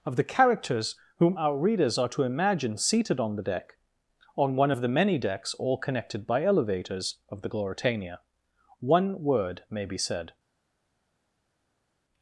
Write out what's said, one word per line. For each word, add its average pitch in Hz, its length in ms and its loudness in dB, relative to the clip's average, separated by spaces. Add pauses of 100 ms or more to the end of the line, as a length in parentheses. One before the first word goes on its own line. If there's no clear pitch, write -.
Of 135 120 -4
the 143 80 0
characters 196 720 2 (220)
whom 175 200 4
our 151 180 0
readers 147 440 2
are 123 100 2
to - 140 0
imagine 131 540 0
seated 214 420 0
on 110 160 -2
the 101 80 -6
deck 95 340 -4 (580)
on 139 200 2
one 139 160 4
of 131 120 0
the 123 60 0
many 160 320 2
decks 98 380 -4
(all 131 220 -2
connected 117 500 -6
by 131 160 0
elevators) 101 720 0 (120)
of 98 120 -10
the 95 80 -8
Gloritania, 101 720 -4 (600)
one 175 440 2
word 104 480 0
may 104 140 -6
be 95 120 -8
said. 85 360 -6 (1900)